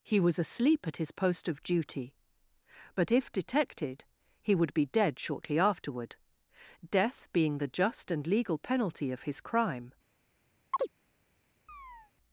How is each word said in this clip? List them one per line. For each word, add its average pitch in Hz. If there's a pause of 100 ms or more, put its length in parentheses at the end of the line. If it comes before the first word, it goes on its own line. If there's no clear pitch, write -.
He 214
was 175
asleep 254
at 160
his 160
post -
of 151
duty. 151 (800)
But 180
if 254
detected - (360)
he 208
would 165
be 147
dead 175
shortly -
afterward, 143 (720)
death 202
being 156
the 139
just 185
and 147
legal 185
penalty 190
of 127
his -
crime. 143 (2500)